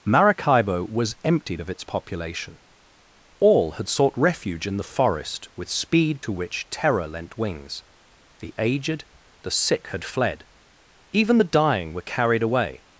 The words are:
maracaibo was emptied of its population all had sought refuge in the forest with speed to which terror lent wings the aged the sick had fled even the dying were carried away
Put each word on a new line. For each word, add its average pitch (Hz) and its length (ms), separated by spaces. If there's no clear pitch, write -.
maracaibo 120 800
was 110 400
emptied 147 380
of 85 80
its 92 140
population 85 720
all 147 320
had 101 160
sought - 300
refuge 120 480
in 98 120
the 98 140
forest 90 640
with 87 140
speed 156 540
to - 100
which 90 400
terror 101 380
lent 82 280
wings 87 460
the - 200
aged 135 460
the 90 80
sick - 380
had - 160
fled 104 400
even 226 280
the 214 140
dying 113 440
were - 200
carried 117 280
away 113 400